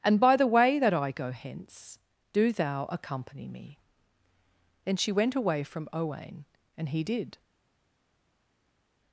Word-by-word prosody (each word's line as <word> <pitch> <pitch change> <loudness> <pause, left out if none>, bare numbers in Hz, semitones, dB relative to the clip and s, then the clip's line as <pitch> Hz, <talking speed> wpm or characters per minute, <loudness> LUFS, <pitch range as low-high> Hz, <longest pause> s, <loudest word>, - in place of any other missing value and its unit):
And 210 0 +5
by 255 +3 +8
the 275 0 +4
way 245 +4 +5
that 225 -7 +4
I 140 -5 -1
go 125 -1 -7
hence, 125 -3 -14 0.3
do 215 +3 +4
thou 145 -9 -3
accompany 140 - -9
me." 65 0 -16 1.1
Then 190 +1 -1
she 210 - 0
went 215 +6 +1
away 170 - 0
from 155 +1 -10
Owain, 160 +1 -7 0.3
and 160 -2 -7
he 160 +3 -2
did 225 +9 -5
170 Hz, 140 wpm, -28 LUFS, 145-225 Hz, 1.1 s, by